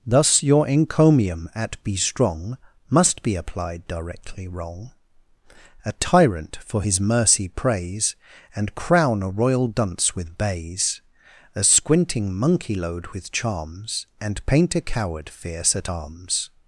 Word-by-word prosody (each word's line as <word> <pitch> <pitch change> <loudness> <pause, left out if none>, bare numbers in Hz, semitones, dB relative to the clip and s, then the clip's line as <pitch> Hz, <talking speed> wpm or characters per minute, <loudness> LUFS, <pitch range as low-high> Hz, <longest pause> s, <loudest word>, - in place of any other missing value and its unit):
Thus 135 +6 +5
your 145 0 +4
encomium, 135 - +3
at 110 0 -8
be 105 - -5
strong, 95 +4 -1 0.3
Must 180 +2 +4
be 110 -4 -2
applied 85 0 -9
directly 95 +3 -11
wrong. 90 +6 -12 0.9
A - - -5
tyrant 115 - +2
for 105 - -4
his 100 -1 +1
mercy 105 -2 +4
praise, 105 0 -2 0.4
And 105 -1 -6
crown 150 - +2
a 95 - -5
royal 125 +6 0
dunce 105 -6 -1
with 85 -3 -11
bays: 90 -3 -3 0.5
A 100 -1 -2
squinting 110 - +4
monkey 145 - 0
load 85 -1 -7
with 95 -2 -12
charms, 105 +2 -5
And 105 -2 -7
paint 160 +6 +2
a 170 - 0
coward 95 - -7
fierce 85 0 -1
at 95 -2 -7
arms. 85 +1 -5
100 Hz, 135 wpm, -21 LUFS, 90-120 Hz, 0.9 s, Thus